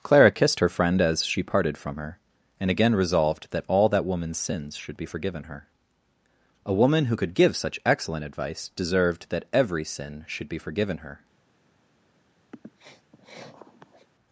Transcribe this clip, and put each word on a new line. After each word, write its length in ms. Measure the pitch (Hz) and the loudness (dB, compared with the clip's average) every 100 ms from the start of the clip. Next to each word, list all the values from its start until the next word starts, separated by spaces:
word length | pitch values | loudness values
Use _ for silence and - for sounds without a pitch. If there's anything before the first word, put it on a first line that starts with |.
Clara 280 | - 143 113 | 6 8 8
kissed 280 | - - - | 6 0 2
her 100 | 87 | 0
friend 300 | - 87 92 | 2 2 2
as 240 | 85 82 | 2 0
she 200 | - - | -4 -6
parted 340 | 87 101 82 69 | -2 -2 -2 -4
from 200 | 73 71 | -10 -10
her, 220 | 76 87 _ _ _ _ | -12 -14 _ _ _ _
and 120 | 95 | -2
again 260 | 90 113 104 | 2 2 4
resolved 520 | 90 85 78 78 - | 2 2 2 0 -6
that 140 | 85 - | -8 0
all 200 | 95 107 | 2 4
that 160 | 98 82 | 2 0
woman's 320 | 90 82 82 | -4 -4 -8
sins 380 | - 92 73 - | -6 -6 -8 -12
should 200 | - - | -14 -12
be 100 | 82 | -10
forgiven 380 | 82 95 85 | -6 -6 -8
her. 240 | 73 71 _ _ _ _ _ _ _ _ _ _ - | -12 -16 _ _ _ _ _ _ _ _ _ _ -2
A 80 | |
woman 320 | 98 127 156 131 | 2 4 4 0
who 100 | |
could 200 | 117 90 | -2 -2
give 220 | 90 175 | 4 4
such 260 | - 78 - - | 2 -8 -2 0
excellent 400 | 135 - 80 73 | 0 -2 -8 -8
advice 440 | 69 71 - - - | -8 -8 -8 -12 -6
deserved 540 | 87 92 87 85 - | 0 2 2 0 -6
that 160 | 85 - | -6 0
every 300 | 135 117 82 | 0 0 -2
sin 400 | 78 - 71 73 80 | -6 -10 -12 -12 -12
should 220 | - 78 | -12 -8
be 80 | 82 | -8
forgiven 400 | - 80 104 82 | -6 -4 -4 -4
her. 240 | 78 76 _ _ _ _ _ _ _ _ _ _ _ _ _ - - _ - - _ _ - - - - - _ - _ _ _ _ | -10 -18 _ _ _ _ _ _ _ _ _ _ _ _ _ -20 -20 _ -20 -20 _ _ -20 -20 -20 -20 -20 _ -20 _ _ _ _